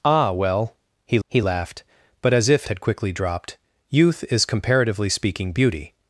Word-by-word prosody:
"Ah, 150 -5 +4
well," 95 +4 -1 0.3
he 120 - +2
he 125 - +2
laughed, 90 -5 -4 0.4
but 125 - +3
as 120 -1 +4
if 145 0 +4
had 105 -4 -5
quickly 105 -3 -3
dropped, 90 -1 -6 0.3
"youth 165 +3 +4
is 115 -5 +4
comparatively 110 -3 0
speaking 95 -2 -2
beauty." 85 - -1
105 Hz, 160 wpm, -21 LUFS, 95-125 Hz, 0.4 s, Ah